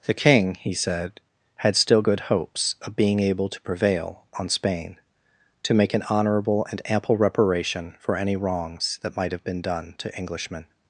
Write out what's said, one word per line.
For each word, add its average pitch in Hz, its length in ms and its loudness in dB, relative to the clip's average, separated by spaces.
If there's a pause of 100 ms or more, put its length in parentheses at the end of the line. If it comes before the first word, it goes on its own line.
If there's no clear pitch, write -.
The - 100 0
King, 104 400 4
he - 180 -6
said, 87 480 -4 (340)
had 104 200 2
still 110 260 6
good 107 200 2
hopes - 640 -2
of 104 140 -8
being 104 240 4
able 98 300 0
to - 120 -12
prevail 90 720 -2
on 90 160 -6
Spain 87 500 -4 (640)
to - 120 0
make 104 200 4
an 107 160 0
honorable 104 600 2
and 98 160 -6
ample 107 300 0
reparation 90 800 0
for - 180 -4
any 98 200 -2
wrongs 87 680 -4
that 87 140 -6
might 90 160 -2
have 87 120 -8
been 92 180 -6
done 85 360 -6
to - 180 -10
Englishmen. 87 500 -8 (240)